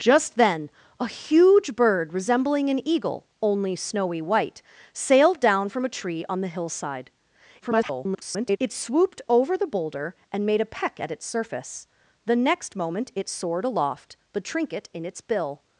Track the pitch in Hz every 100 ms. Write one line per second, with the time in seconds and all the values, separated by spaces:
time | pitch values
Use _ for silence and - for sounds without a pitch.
0 | 220 294 - - 220 165 151 _ _ _
1 | 233 - - 311 359 403 392 240 233 190
2 | 160 180 190 247 262 294 277 269 302 330
3 | 170 123 _ _ 214 202 196 180 - 208
4 | 185 165 160 214 160 - _ - - -
5 | - 269 311 349 226 196 202 254 247 -
6 | 190 165 170 185 190 165 170 - 156 135
7 | 131 _ _ _ _ _ - 220 226 131
8 | 190 190 - - - 202 254 - - 285
9 | 381 - - 240 269 370 330 196 160 143
10 | 151 - _ 202 208 214 220 - 381 -
11 | 156 160 - 233 226 123 - - - _
12 | _ _ - 240 262 359 - 196 165 175
13 | 262 - 190 - 175 170 247 196 143 -
14 | _ - _ 208 - 320 311 208 - 170
15 | 170 - - 214 151 143 _